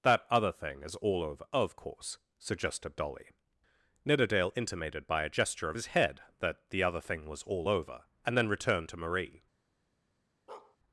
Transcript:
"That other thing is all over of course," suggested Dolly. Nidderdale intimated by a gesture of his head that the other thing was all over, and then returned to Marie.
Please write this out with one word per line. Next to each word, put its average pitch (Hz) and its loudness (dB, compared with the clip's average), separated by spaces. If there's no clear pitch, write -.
"That 123 6
other 110 4
thing 71 -8
is 73 -10
all 95 2
over 76 -6
of 117 0
course," - -12
suggested - -4
Dolly. 73 -6
Nidderdale 104 4
intimated 82 -4
by 78 0
a 78 -2
gesture - 0
of 78 -4
his 117 -6
head 101 2
that - -4
the 92 2
other 85 0
thing 78 -6
was 76 -10
all 92 -2
over, 82 0
and 120 0
then 117 4
returned 98 0
to - -12
Marie. 85 -4